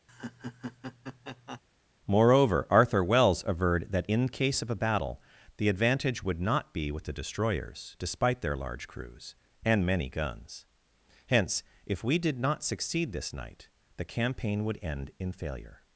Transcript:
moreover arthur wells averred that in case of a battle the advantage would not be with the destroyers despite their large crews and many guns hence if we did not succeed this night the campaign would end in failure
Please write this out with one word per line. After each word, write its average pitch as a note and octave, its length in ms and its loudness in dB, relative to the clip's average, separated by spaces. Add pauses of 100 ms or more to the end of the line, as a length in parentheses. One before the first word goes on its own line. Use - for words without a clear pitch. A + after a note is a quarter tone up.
(2000)
moreover A2 640 6
arthur A2 320 6
wells G2+ 440 4
averred F2 440 0
that F2+ 180 0
in A#2+ 200 2
case C3+ 340 -2
of A#2 80 -8
a A#2 60 -2
battle G2 460 -2 (360)
the G#2 100 2
advantage A#2 560 2
would F2 160 0
not A2 340 -2
be D2+ 160 -2
with D2+ 140 -6
the - 80 -6
destroyers D2 880 -4
despite B2 420 -2
their D2 140 -2
large B1+ 320 -8
crews - 480 -14 (280)
and G#2+ 220 4
many F2 240 0
guns B1+ 560 -8 (640)
hence A2+ 340 0 (240)
if - 180 -4
we C#3 140 0
did D#3 220 -2
not C#3 240 -2
succeed D3+ 480 -4
this D2 200 -8
night A#1+ 360 -12 (280)
the - 80 -6
campaign A#2 600 -2
would G#2+ 180 -4
end C#2 380 -6
in F#2 120 -4
failure A#1+ 500 -10 (140)